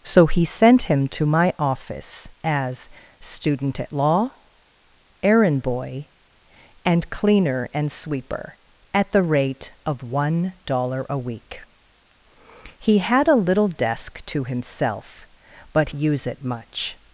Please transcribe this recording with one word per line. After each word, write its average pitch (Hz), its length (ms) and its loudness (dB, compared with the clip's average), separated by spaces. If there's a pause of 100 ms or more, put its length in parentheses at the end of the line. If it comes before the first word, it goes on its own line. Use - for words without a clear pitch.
So - 220 6
he 170 200 4
sent 240 380 6
him 139 260 2
to - 160 -2
my 160 340 2
office - 680 -6 (160)
as 135 460 -4 (300)
student 139 600 -4
at - 140 -8
law, 165 400 0 (880)
errand 196 400 4
boy, 131 440 -6 (800)
and 170 240 2
cleaner 175 640 0
and 147 180 -2
sweeper, - 640 -8 (380)
at 196 180 0
the 202 100 4
rate 139 500 0 (140)
of 143 160 -4
one 151 520 -2 (120)
dollar 127 440 -2
a 139 80 -2
week. 120 440 -10 (1160)
He 214 220 4
had 247 280 2
a 302 80 6
little 196 320 2
desk - 580 -4
to 139 180 -4
himself, 120 840 -6 (460)
but 156 180 2
use 147 340 0
it 127 180 -8
much. - 520 -8 (160)